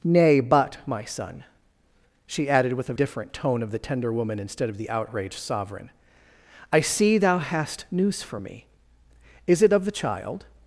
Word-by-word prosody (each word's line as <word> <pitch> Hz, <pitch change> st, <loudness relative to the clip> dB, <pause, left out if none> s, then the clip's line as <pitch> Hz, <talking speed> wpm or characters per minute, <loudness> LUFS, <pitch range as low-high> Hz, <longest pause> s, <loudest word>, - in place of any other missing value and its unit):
Nay 170 Hz, -5 st, +7 dB
but, 135 Hz, +2 st, +3 dB
my -, -, -5 dB
son," -, -, -10 dB, 0.8 s
she 150 Hz, -2 st, -4 dB
added, 130 Hz, -2 st, +4 dB
with 130 Hz, 0 st, -5 dB
a -, -, -3 dB
different 130 Hz, -5 st, -3 dB
tone 125 Hz, -4 st, -2 dB
of 110 Hz, -, -6 dB
the 115 Hz, -, -4 dB
tender 125 Hz, -4 st, -4 dB
woman 110 Hz, -2 st, -3 dB
instead 100 Hz, +3 st, -5 dB
of 105 Hz, -1 st, -10 dB
the 110 Hz, -, -8 dB
outraged 105 Hz, -4 st, -5 dB
sovereign, 100 Hz, -1 st, -7 dB, 0.8 s
"I 155 Hz, -, +7 dB
see 210 Hz, +7 st, +4 dB
thou 180 Hz, -3 st, +4 dB
hast 155 Hz, -1 st, -4 dB
news 190 Hz, +1 st, 0 dB
for -, -, -10 dB
me. -, -, -14 dB, 0.8 s
Is 175 Hz, +4 st, +4 dB
it 210 Hz, -1 st, +8 dB
of 205 Hz, -1 st, +4 dB
the 210 Hz, -, -2 dB
child?" 205 Hz, -, -6 dB
135 Hz, 175 wpm, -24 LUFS, 115-175 Hz, 0.8 s, it